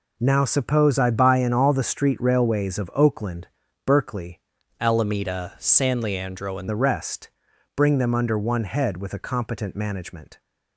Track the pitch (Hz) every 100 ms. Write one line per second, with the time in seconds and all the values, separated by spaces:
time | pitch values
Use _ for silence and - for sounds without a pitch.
0 | _ _ 123 139 135 147 123 151 151 131
1 | 123 113 127 131 123 120 135 131 123 -
2 | 143 117 123 127 117 107 98 92 92 -
3 | 147 - 104 85 - _ _ _ - 143
4 | - 101 87 87 _ _ _ _ 117 113
5 | 107 101 98 92 90 - - - 131 123
6 | 110 92 95 92 101 95 95 107 135 92
7 | - - - _ _ _ _ - 147 143
8 | 120 120 120 107 107 120 101 131 123 90
9 | 95 98 - 123 113 113 101 98 107 98
10 | 87 82 73 - _ _ _